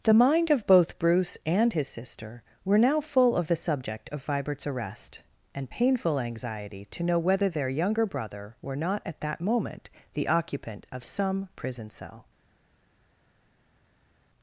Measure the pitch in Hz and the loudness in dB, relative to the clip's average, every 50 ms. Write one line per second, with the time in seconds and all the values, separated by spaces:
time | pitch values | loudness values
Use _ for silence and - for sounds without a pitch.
0 | _ 220 220 226 240 269 311 339 339 - 302 240 - - 190 180 165 - - _ | _ 6 6 8 8 6 4 2 4 4 2 2 6 6 6 6 6 4 -2 _
1 | - 170 170 180 185 - - - _ 156 170 196 233 240 214 165 135 - - 120 | 2 4 4 4 2 -2 -6 -6 _ 0 2 2 2 2 2 0 -2 -2 -2 -2
2 | 127 - - - - 107 120 117 _ _ _ _ _ 190 202 214 226 262 294 311 | -4 -6 -6 -6 -8 -12 -12 -14 _ _ _ _ _ 2 4 4 6 4 2 0
3 | 294 - - 262 254 247 - - 165 - 170 - - - 151 131 131 - 110 113 | -2 2 4 4 4 6 4 2 2 0 0 0 2 0 -2 -2 -2 -6 -8 -8
4 | _ - - 143 - - 143 139 135 147 143 - - 151 131 127 107 95 110 - | _ -8 -10 -8 -4 -2 -4 -2 -2 -4 -6 -4 -4 -4 -4 -4 -6 -6 -6 -8
5 | - - - - - _ _ _ _ _ _ 143 135 - - - 240 262 269 240 | -8 -8 -8 -10 -12 _ _ _ _ _ _ -8 -8 -8 -2 0 2 2 2 2
6 | - 175 151 139 120 120 117 110 123 117 110 107 104 101 - 98 101 _ - - | 0 0 0 0 -2 -4 -6 -6 -6 -6 -6 -6 -8 -8 -10 -12 -8 _ -4 -2
7 | 170 175 170 170 165 180 190 185 202 196 160 156 135 131 135 139 170 202 220 220 | 0 0 0 2 2 2 2 2 0 0 0 -2 -2 -2 0 0 0 0 0 0
8 | 226 196 - 135 113 101 - 104 101 107 - _ - 139 135 139 160 175 202 - | -2 -2 -2 -6 -6 -6 -8 -10 -10 -12 -14 _ -8 -6 -4 -2 -2 -2 -2 -4
9 | _ 190 - _ - 151 - - 170 196 240 233 151 113 - - _ - _ - | _ -8 -8 _ -6 -6 -4 -4 -2 0 0 0 -2 -4 -8 -12 _ -20 _ -20
10 | _ _ _ 151 - - 156 170 160 - - 139 - 120 104 - - _ - 131 | _ _ _ -4 0 0 0 0 0 -2 -8 -6 -6 -8 -10 -10 -12 _ -12 -8
11 | - - - - 196 190 190 196 196 185 _ - - 131 123 113 110 107 - - | -8 -4 -2 -2 -2 -2 -2 -4 -6 -8 _ -8 -6 -6 -6 -6 -8 -8 -10 -10
12 | - 85 - 117 - _ _ _ _ _ _ _ _ _ _ _ _ _ _ _ | -10 -12 -14 -16 -20 _ _ _ _ _ _ _ _ _ _ _ _ _ _ _
13 | _ _ _ _ _ _ _ _ _ _ _ _ _ _ _ _ _ _ _ _ | _ _ _ _ _ _ _ _ _ _ _ _ _ _ _ _ _ _ _ _
14 | _ _ _ _ _ _ _ _ | _ _ _ _ _ _ _ _